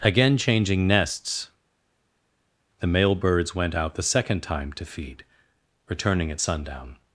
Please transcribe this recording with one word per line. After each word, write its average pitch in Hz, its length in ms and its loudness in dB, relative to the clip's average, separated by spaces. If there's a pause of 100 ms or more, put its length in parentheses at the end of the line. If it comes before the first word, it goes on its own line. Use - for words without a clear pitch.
Again 127 320 4
changing 98 520 2
nests, - 640 0 (1300)
the - 60 -2
male 95 300 4
birds 90 380 0
went 87 220 -2
out 80 200 -4
the 90 60 -4
second 107 400 0
time 71 300 -6
to - 140 -12
feed, 67 400 -14 (600)
returning 87 460 0
at 76 80 -8
sundown. 71 640 -6 (140)